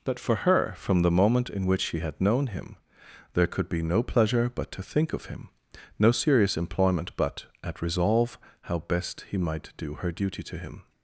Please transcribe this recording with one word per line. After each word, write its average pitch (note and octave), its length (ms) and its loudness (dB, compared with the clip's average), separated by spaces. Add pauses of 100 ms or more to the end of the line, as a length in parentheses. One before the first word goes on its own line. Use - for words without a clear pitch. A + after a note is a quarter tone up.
But B2+ 160 -4
for A2+ 180 0
her, F3 380 2
from F#2 260 2
the F2 100 4
moment A2 380 4
in G2 160 -4
which F#2 160 2
she - 180 -4
had D#2+ 200 -6
known A#2+ 280 2
him, - 300 -8 (560)
there F2 140 4
could - 220 -2
be E2+ 120 0
no E2+ 220 2
pleasure A#2+ 460 2
but - 240 -6
to - 100 -10
think D#3 300 -2
of - 140 -6
him, - 240 -12 (480)
no A2 140 6
serious A#2+ 440 2
employment F2+ 600 0
but - 300 -2 (160)
at - 200 -8
resolve F#2 560 0 (240)
how F2 180 -4
best - 500 -4
he G2+ 80 -2
might D#2+ 380 -2
do D2+ 180 -6
her E2+ 180 -4
duty G2 300 -4
to - 160 -10
him. D#2 260 -12 (200)